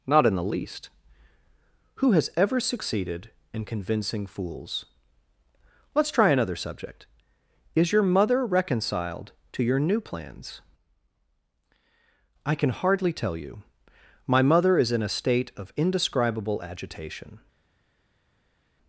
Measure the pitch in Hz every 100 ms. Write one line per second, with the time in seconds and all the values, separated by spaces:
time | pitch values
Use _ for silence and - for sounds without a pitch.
0 | - 151 120 95 92 - - - - _
1 | _ - - _ _ _ _ _ _ -
2 | 269 185 - - 208 254 - 247 - 107
3 | 90 85 - _ _ 107 107 110 95 107
4 | 101 107 98 - 87 71 80 - - _
5 | _ _ _ _ _ _ _ _ _ 294
6 | 294 - 196 131 98 87 - 82 - -
7 | - _ _ _ _ _ _ 156 170 214
8 | 196 185 214 254 240 185 180 117 - 95
9 | 87 85 101 _ _ - 120 135 151 220
10 | - 82 71 - - - _ _ _ _
11 | _ _ _ _ _ _ _ _ _ _
12 | _ _ _ _ - 156 135 - 180 196
13 | 185 - 104 82 71 104 - _ _ _
14 | - _ - 127 135 170 185 175 117 117
15 | 104 - - 123 127 - 95 - 170 185
16 | - 135 120 110 104 104 87 90 95 -
17 | 78 - - 110 _ _ _ _ _ _
18 | _ _ _ _ _ _ _ _